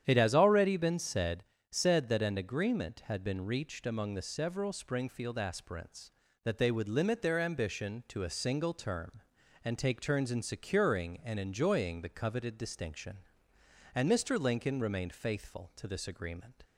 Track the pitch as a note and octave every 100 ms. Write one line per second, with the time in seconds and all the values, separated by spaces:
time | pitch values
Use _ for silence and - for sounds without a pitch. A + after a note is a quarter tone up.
0 | - A#2+ A2+ C#3+ G3+ G#3 G3 F#3 E3 E3+
1 | - G#2 E2+ F2 - _ _ - F3+ E3+
2 | A#2 A2 G#2+ G2 F#2 B2+ G#3+ A3+ F2 -
3 | - G#2 G2 F#2+ F#2+ A#2+ D3+ - B2 A2
4 | G#2 G2 - - D#3+ F#3 G3+ F#3+ - B2
5 | B2+ - A#2+ A#2 G2 - - E2+ - -
6 | - _ _ _ A#2 G#2 A#2+ A#2 G#2 A#2
7 | G3 A3+ E3 E3 E3+ D3+ G#2 - G#2 A2+
8 | - G#2+ F2 - B2 C#3+ E3+ E3 - F2
9 | E2+ - _ _ _ - A#2 A#2 C3+ B2
10 | - C#3+ B2+ A#2+ - A2 - G3 G3 G2+
11 | E2+ F2 A#2 G#2+ F#2+ F#2+ F3 F#3+ F2+ E2+
12 | D#2+ - A2+ A#2+ A#2+ A2 A2+ - E2 D#2
13 | - G2 - _ _ _ - - - B2
14 | C#3 A#3 - B3 B2+ A#2+ C#3 C3+ A2+ G2
15 | F2+ - A#2 G#2 - - F2+ - G2+ F#2+
16 | - E2+ E2+ E2+ G#2+ - -